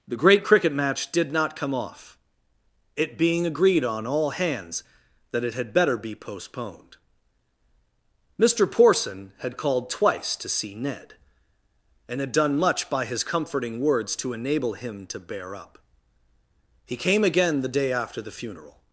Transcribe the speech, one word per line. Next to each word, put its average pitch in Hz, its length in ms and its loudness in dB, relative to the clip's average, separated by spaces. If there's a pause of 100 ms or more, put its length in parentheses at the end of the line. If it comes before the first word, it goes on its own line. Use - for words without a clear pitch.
The 120 100 -4
great 196 260 6
cricket 190 320 4
match 139 380 -2
did 165 220 0
not 156 240 0
come 139 180 -4
off, - 420 -8 (800)
it 151 220 -2
being 170 260 2
agreed 165 400 4
on 110 220 -2
all 147 240 0
hands 117 520 -4 (480)
that 120 140 -2
it 113 100 -4
had 117 180 -6
better 151 240 4
be 107 180 -8
postponed. 101 840 -12 (1400)
Mister 220 300 4
Porson 98 720 4
had - 180 -6
called 127 340 0
twice - 460 0
to - 120 -12
see 101 260 -6
Ned, 117 400 -8 (920)
and 127 140 -6
had 131 120 -6
done 147 240 2
much 165 320 0
by 131 160 -2
his 113 200 -4
comforting 127 560 -4
words 131 360 0
to 127 160 -6
enable 123 400 -2
him 101 340 -8
to - 120 -10
bear 95 360 -10
up. 87 240 -18 (1080)
He 123 100 -6
came 202 280 2
again 165 360 2
the 131 80 -4
day 135 240 0
after 120 280 -4
the 104 100 -12
funeral. 87 480 -14 (140)